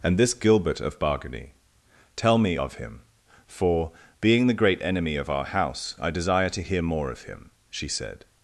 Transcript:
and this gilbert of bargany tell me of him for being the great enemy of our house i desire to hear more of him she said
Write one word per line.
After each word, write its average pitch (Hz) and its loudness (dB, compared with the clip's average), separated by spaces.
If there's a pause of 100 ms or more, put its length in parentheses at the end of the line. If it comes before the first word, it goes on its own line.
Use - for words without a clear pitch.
and 90 2
this 123 4
gilbert 98 2
of 71 -6
bargany 64 -4 (640)
tell 113 4
me 98 2
of 67 -4
him 55 -12 (440)
for 82 0 (300)
being 117 4
the 113 2
great 101 4
enemy 85 -2
of 69 -6
our 69 -2
house - -4
i 85 -2
desire 90 0
to 92 -6
hear 90 -2
more 78 -2
of - -12
him - -16 (200)
she - -10
said - -10 (180)